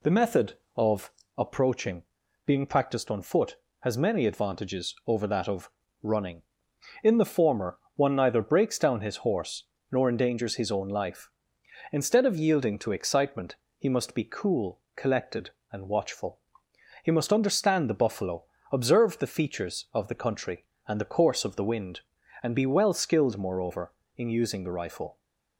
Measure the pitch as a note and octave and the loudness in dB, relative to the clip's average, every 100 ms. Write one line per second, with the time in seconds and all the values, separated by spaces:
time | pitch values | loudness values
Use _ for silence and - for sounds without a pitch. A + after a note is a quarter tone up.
0 | D#3 G3+ A#3+ D3 G#2 - _ - A2 G#2 | 4 4 4 4 2 -6 _ 0 2 2
1 | - _ _ - A#2 - C3 B2+ G#2+ F2 | -4 _ _ -6 -4 2 0 0 -6 -8
2 | _ _ _ _ - C#3 C#3 C#3 - A#2 | _ _ _ _ 0 0 2 0 0 -6
3 | - G#2 - E3+ - - _ _ B2+ A2+ | -4 -6 0 0 0 -6 _ _ -4 0
4 | F3+ A3 A2 - G2+ F#2 G2 F#2+ F2 - | 0 2 0 0 -4 -4 -8 -6 -8 -10
5 | - A2 G2+ G2+ F2+ F#2+ - _ _ _ | -4 -2 0 -2 -2 -6 -8 _ _ _
6 | G#2+ G#2+ F#2 E2 _ _ _ _ - - | -2 -2 -2 -12 _ _ _ _ -20 0
7 | A3 A#3 F#3+ - D#3+ A#2 F2+ - _ - | 2 4 2 4 2 2 -4 -8 _ 0
8 | C#3 C#3 C3 A2+ G#2 F3 G#3+ - D3+ A#2 | 2 4 4 2 4 2 2 2 0 0
9 | G#2 - A#2+ F#2 - - _ _ _ B2+ | -4 -4 -2 -2 -4 -12 _ _ _ 0
10 | C3 A#2+ B2 A#2+ A#2 - G#2 G2+ G2 G#2 | 2 2 0 0 -4 -2 -2 -2 -2 -2
11 | F#2+ - - _ _ _ _ - - D3 | -4 -8 -20 _ _ _ _ -20 -6 -4
12 | - A#3+ B3+ E3+ D#3 D3+ B2 G2+ A2+ F#2+ | 4 4 4 2 2 4 2 -2 -4 -4
13 | - C#3 C#3 - F2 - _ _ C3+ B2+ | 0 2 0 -4 -12 -14 _ _ -2 -2
14 | - - G#2+ - G#3 D#3 G2 - _ - | -2 -6 -6 -4 0 0 -2 -8 _ -4
15 | C3+ B2 - F#2+ - _ _ G2 F#2+ G#2 | 0 0 -2 -10 -10 _ _ -14 -2 -2
16 | - - F2+ - _ _ _ _ _ - | -2 -10 -10 -10 _ _ _ _ _ -6
17 | - D#3+ - G#3+ G3+ - G3+ F#3+ B2+ G2+ | 0 0 2 2 2 0 0 0 0 0
18 | A2+ - F#2+ E2+ _ _ _ C3+ A#2+ F#3+ | 0 0 -6 -6 _ _ _ -2 4 6
19 | A3 - C#3+ - D3+ - F2+ - - A2 | 6 0 -6 -2 -4 -4 -6 -6 -4 -4
20 | G2+ A#2 A#2+ G#2+ - F2 _ _ - G#2+ | -4 -4 -4 -4 -8 -10 _ _ -6 -4
21 | G#2 - E3+ - G#2 - G2+ A2+ F#2 F2 | -2 4 4 2 -6 -4 -2 -4 -6 -12
22 | _ _ _ - A#2+ A#2+ C3 D3+ G#3 - | _ _ _ -10 -4 -2 2 2 2 0
23 | - D#3+ C3+ G2+ F#2+ F#2 F2+ F2 F2 _ | 2 2 2 0 -4 -4 -4 -6 -10 _
24 | _ - A#2+ A2+ A#2 G2+ F2+ F2 E2+ - | _ -10 -4 0 -2 -4 -6 -6 -8 -8
25 | D#2+ _ _ _ _ | -12 _ _ _ _